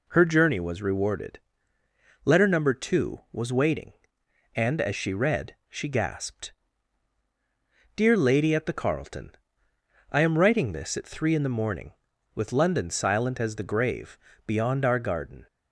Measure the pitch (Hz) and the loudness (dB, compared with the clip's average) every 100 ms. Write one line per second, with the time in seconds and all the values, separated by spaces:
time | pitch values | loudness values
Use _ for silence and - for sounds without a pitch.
0 | _ 165 175 156 165 104 85 87 101 98 | _ 2 4 4 2 2 -4 -4 -2 0
1 | 101 95 50 - _ _ _ _ _ _ | -2 -2 -8 -16 _ _ _ _ _ _
2 | _ _ - 170 202 170 147 127 - 175 | _ _ 2 4 6 4 2 -2 -2 0
3 | 73 - _ - 120 127 156 143 - _ | 0 -6 _ -8 -2 0 0 0 -8 _
4 | _ _ _ _ _ - 113 160 104 101 | _ _ _ _ _ -2 0 0 -2 -2
5 | 107 95 139 104 - - _ - 147 131 | -4 -2 -2 -2 -6 -16 _ -10 -2 -2
6 | 85 - - _ - _ _ _ _ _ | -2 -6 -14 _ -20 _ _ _ _ _
7 | _ _ _ _ _ _ _ _ _ - | _ _ _ _ _ _ _ _ _ 2
8 | 220 220 131 139 156 156 - - 104 71 | 4 6 4 4 4 0 -2 -2 -2 -2
9 | 71 - - _ _ _ _ _ _ _ | -6 -12 -14 _ _ _ _ _ _ _
10 | _ 143 165 160 196 233 123 78 71 - | _ 0 2 4 4 4 -2 -4 -6 -8
11 | - - 156 156 139 117 110 82 69 _ | -8 -4 0 0 0 0 -2 -4 -8 _
12 | _ _ _ - 107 123 175 160 85 - | _ _ _ -8 -2 2 2 2 -2 -2
13 | 101 104 123 127 113 107 92 104 123 62 | 0 0 0 -2 -6 -6 -4 0 0 -2
14 | - - _ - - 107 117 135 131 123 | -10 -20 _ -16 -4 -2 0 0 0 0
15 | 113 85 71 65 - _ _ | -2 -4 -6 -14 -20 _ _